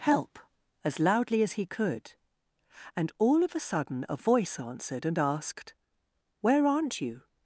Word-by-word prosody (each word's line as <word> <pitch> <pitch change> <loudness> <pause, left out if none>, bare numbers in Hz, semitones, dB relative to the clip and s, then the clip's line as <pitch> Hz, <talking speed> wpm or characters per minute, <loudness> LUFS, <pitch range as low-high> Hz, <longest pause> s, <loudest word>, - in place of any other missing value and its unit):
Help!" 295 -1 +2 0.4
as 150 -1 -2
loudly 220 +6 +4
as 215 - -1
he 205 -3 -3
could. 215 +5 -3 0.8
And 165 -2 -1
all 275 +10 +6
of 360 - -1
a 325 - -2
sudden 140 - -3
a - - -2
voice 225 - +2
answered 125 +1 -7
and 165 +1 0
asked: 150 - -2 0.6
"Where 270 +7 +5
aren't 285 -1 +1
you?" 120 +1 -6
210 Hz, 155 wpm, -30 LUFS, -, 0.8 s, all